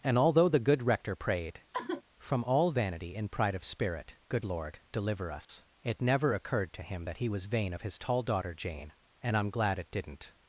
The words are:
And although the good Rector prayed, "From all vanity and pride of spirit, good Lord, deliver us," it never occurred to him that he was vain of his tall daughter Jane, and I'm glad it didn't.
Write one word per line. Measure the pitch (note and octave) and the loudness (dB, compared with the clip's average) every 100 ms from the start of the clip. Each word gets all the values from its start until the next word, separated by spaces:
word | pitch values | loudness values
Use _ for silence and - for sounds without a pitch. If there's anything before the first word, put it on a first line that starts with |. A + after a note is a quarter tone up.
And | C#3 A#2+ | 4 6
although | D3 D#3 F3 | 6 8 6
the | C#3+ | 6
good | A2+ C#3+ | 4 4
Rector | A#2+ A2 - | 4 2 0
prayed, | F#2+ - F#2 D#2+ - _ - - E4+ _ _ | -4 0 0 -2 -10 _ -8 -4 -6 _ _
"From | - B2+ | -2 -2
all | A#2+ C3 F3 | 2 2 2
vanity | B2+ G2+ E2+ F2 | 2 0 -2 -6
and | F#2+ G#2+ | -6 -4
pride | - G#2 | 0 0
of | F#2+ | 0
spirit, | - - G#2 D#2+ - - _ | -4 -2 -2 -2 -10 -20 _
good | A#2+ | -4
Lord, | G#2 F2 D#2 - _ | -2 -4 -6 -12 _
deliver | - G#2 G2 F2 | -4 -2 -2 -4
us," | D2 - - - _ | -6 -6 -8 -8 _
it | A#2+ G#2+ | -6 0
never | B2 C3+ C#3+ | 2 4 2
occurred | G#2 - A#2 F#2 | 0 0 -2 -2
to | - | -6
him | E2+ F2+ | -8 -6
that | E2+ E2 | -6 -4
he | A#2+ | -2
was | G2+ F#2+ | -2 -2
vain | A2+ G2 | -2 0
of | F2 | -4
his | G#2 - | -6 -6
tall | - B2 | -2 -2
daughter | A#2 G2 F2+ | 0 -2 -2
Jane, | E2 F#2 D2+ D2+ - _ _ | -6 -6 -6 -12 -18 _ _
and | A#2+ G#2+ | 0 0
I'm | G2+ | 0
glad | A#2 G#2 F#2 | 0 0 0
it | - | -2
didn't. | G#2 E2 D#2 - _ | -6 -6 -12 -16 _